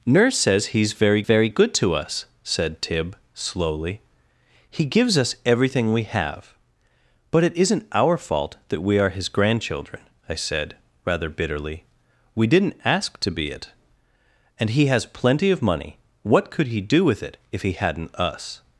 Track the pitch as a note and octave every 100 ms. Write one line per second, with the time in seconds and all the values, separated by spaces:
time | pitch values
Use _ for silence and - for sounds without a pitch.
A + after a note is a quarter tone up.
0 | - D3+ B3+ B3+ - G2 - A2 G#2+ -
1 | G#2 G#2 G#2+ A2 A2 - A3+ - G#2 D2+
2 | - - - _ - - E2 D#2+ - E2
3 | E2+ G2+ _ - - - E2 D#2 E2+ G#2
4 | _ _ _ _ _ _ _ - D3 G#3
5 | B3 F3 A#2+ - B2 A#2+ C3 C3 A2+ A2
6 | G#2+ G#2+ D2+ - - _ _ _ _ _
7 | _ _ _ E3 E3+ E3+ F#3+ F#3+ - G2+
8 | C#3+ F3 - D2+ C#2+ - _ F#2+ F#2+ G2+
9 | G2 F#2 F2 - G#2 A2+ - D2+ - -
10 | _ _ - D#2+ - D#2 D2 - _ _
11 | - E2+ E2 D2+ D#2+ D2 D2+ D#2+ _ _
12 | _ _ _ - A2+ E3+ F#3+ - A2+ F3
13 | - - G2+ E2 D2 C2 - _ _ _
14 | _ _ _ _ _ - A2 B2+ C#3+ B2
15 | - - B2 C3+ G3 F3+ A2 D#2 D2 -
16 | _ _ G#2 D3+ - - C3+ A2+ F#2+ D3+
17 | F#3 G#2+ E2 - _ F#2+ G2+ F2+ F#2 D#2
18 | D#2+ - F2 C2 - - _